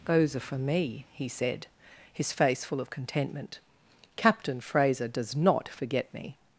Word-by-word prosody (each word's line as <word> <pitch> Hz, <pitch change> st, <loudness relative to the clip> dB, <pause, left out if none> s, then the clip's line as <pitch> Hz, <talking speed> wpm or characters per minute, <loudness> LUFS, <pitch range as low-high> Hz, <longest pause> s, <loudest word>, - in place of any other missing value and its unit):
"Those 160 Hz, -4 st, +4 dB
are 130 Hz, -, -3 dB
for 135 Hz, +1 st, -6 dB
me," 140 Hz, -1 st, -1 dB
he 135 Hz, -, -6 dB
said, 125 Hz, 0 st, -3 dB, 0.4 s
his -, -, -2 dB
face 130 Hz, -3 st, +3 dB
full 145 Hz, -3 st, -4 dB
of -, -, -6 dB
contentment. 135 Hz, +1 st, -5 dB, 0.6 s
"Captain 215 Hz, -, +3 dB
Fraser 130 Hz, -1 st, +2 dB
does 120 Hz, +1 st, -5 dB
not 180 Hz, +6 st, +4 dB
forget -, -, -4 dB
me." -, -, -11 dB
135 Hz, 155 wpm, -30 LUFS, 125-150 Hz, 0.6 s, Those